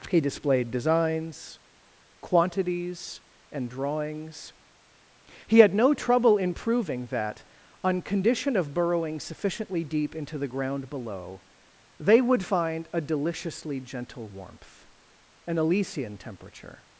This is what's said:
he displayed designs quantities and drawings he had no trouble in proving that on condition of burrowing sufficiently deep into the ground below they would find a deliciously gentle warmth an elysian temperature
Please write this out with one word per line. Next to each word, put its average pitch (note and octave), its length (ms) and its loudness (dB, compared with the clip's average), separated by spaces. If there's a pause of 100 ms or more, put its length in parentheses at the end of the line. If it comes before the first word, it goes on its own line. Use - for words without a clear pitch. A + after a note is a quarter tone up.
he F3 100 4
displayed C3+ 520 0
designs D#3+ 880 -2 (600)
quantities F3 1000 0 (300)
and C3 180 -4
drawings D3+ 840 -6 (920)
he A3+ 120 8
had G3 140 10
no A#3 200 4
trouble A#3+ 440 4
in F3+ 160 0
proving F3 540 -2
that A2 360 -4 (400)
on F#3 180 2
condition A3 540 0
of D3+ 180 0
burrowing E3+ 460 0
sufficiently F#3 640 -4
deep D3+ 320 -2
into D3+ 220 -8
the C#3 100 -2
ground C3+ 420 -4
below G2 520 -8 (580)
they G#3 220 6
would A#3+ 220 2
find E3 520 -2
a E3+ 80 0
deliciously D3+ 800 -4
gentle B2 480 -10
warmth - 600 -16 (580)
an E3+ 120 -2
elysian D#3+ 600 0
temperature - 680 -16 (140)